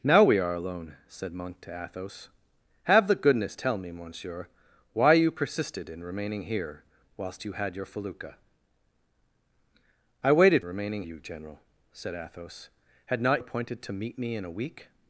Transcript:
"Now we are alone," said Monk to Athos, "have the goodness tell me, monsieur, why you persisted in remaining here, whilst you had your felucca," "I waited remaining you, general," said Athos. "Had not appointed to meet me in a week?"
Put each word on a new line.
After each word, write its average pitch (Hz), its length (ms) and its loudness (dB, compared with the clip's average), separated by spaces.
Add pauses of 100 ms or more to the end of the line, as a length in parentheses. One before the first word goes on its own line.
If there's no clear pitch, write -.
"Now 165 200 8
we 120 160 8
are 87 160 0
alone," 87 400 -6 (120)
said - 240 -8
Monk 90 300 -10
to 87 220 -10
Athos, 92 460 -12 (560)
"have 202 220 6
the 202 140 2
goodness 117 340 4
tell 120 240 -2
me, 92 120 -8
monsieur, 85 580 -10 (440)
why 135 220 6
you 165 180 4
persisted 135 560 -6
in 82 160 -10
remaining 101 380 -4
here, 82 420 -6 (320)
whilst 95 300 -8
you 101 80 -6
had 98 200 -4
your 95 120 -6
felucca," 95 500 -10 (1900)
"I 135 120 4
waited 170 320 6
remaining 101 380 -6
you, 80 180 -10
general," 78 420 -12 (320)
said 95 200 -10
Athos. 85 560 -12 (380)
"Had 120 160 -2
not 131 180 2
appointed 120 460 -6
to 101 100 -8
meet 104 240 -8
me 117 180 -4
in 101 100 -6
a 87 60 -8
week?" - 380 -8 (220)